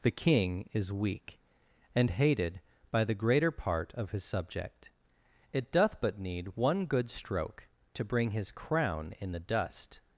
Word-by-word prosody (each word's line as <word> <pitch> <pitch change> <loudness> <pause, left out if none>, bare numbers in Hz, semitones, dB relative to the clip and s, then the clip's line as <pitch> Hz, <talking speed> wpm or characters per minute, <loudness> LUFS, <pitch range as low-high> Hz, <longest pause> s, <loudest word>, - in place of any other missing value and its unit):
The 120 - +5
King 100 - +3
is 100 -3 -1
weak, 100 -1 -3 0.5
and 125 0 +5
hated 115 - +2 0.3
by 115 -1 +4
the 110 0 0
greater 125 +10 +4
part 85 - -3
of 115 -6 -5
his 100 -3 -3
subject. - - -5 0.6
It 130 -3 -2
doth 200 +6 +5
but 100 0 0
need 90 0 -6
one 150 +11 +3
good 125 -6 +1
stroke - - -5 0.3
to - - -3
bring 115 +2 +1
his 105 0 -3
crown 115 - -1
in 95 -2 -6
the 85 - -5
dust. 85 - -3
110 Hz, 160 wpm, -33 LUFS, 95-130 Hz, 0.6 s, The